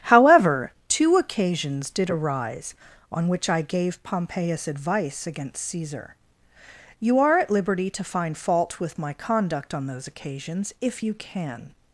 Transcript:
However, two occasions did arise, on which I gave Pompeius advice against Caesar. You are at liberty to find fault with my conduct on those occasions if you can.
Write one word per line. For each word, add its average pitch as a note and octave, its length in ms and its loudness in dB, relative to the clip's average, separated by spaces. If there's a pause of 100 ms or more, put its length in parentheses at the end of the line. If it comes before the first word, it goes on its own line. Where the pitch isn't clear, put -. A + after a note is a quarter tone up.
However, A#3+ 680 6 (140)
two E4 300 4
occasions D#3 720 -2
did F#3 180 0
arise, C#3 640 -4 (380)
on E3+ 160 -2
which F3+ 200 -2
I E3 140 2
gave F3+ 400 -4
Pompeius E3+ 680 -4
advice D#3 600 -4
against C#3+ 400 -8
Caesar. D3+ 480 -10 (840)
You A#3+ 200 4
are D4+ 180 6
at F4+ 140 0
liberty F#3+ 400 0
to - 120 -8
find E3 340 -4
fault - 420 0
with E3+ 200 -6
my D3 140 -6
conduct F3+ 600 -2
on C#3 140 -4
those C3 200 -10
occasions D#3 760 -8
if B3 220 -4
you A3 120 -4
can. C#3 580 -10 (220)